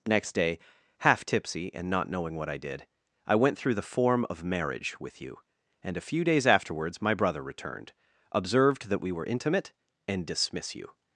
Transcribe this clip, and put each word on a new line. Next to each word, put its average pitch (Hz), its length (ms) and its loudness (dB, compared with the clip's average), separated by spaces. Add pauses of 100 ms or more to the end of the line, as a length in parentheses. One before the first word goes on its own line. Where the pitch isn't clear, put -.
Next 107 280 2
day, 85 240 2 (420)
half 139 260 4
tipsy 92 480 -2
and 90 160 -6
not 92 200 0
knowing 85 260 -4
what 78 140 -6
I 73 80 -6
did, 69 280 -10 (420)
I 107 80 6
went 131 220 4
through 127 180 0
the 101 60 -2
form 123 480 2
of 85 140 -8
marriage 85 560 -4
with 65 220 -12
you, 65 180 -14 (440)
and 90 120 -6
a 85 60 -4
few 160 220 -2
days 156 240 4
afterwards 87 540 4
my 107 120 2
brother 90 300 0
returned, - 500 -12 (380)
observed 120 580 2
that 98 120 0
we 92 100 -2
were 82 140 -4
intimate, 151 460 -2 (360)
and 92 180 -2
dismiss - 500 -4
you. - 160 -14 (240)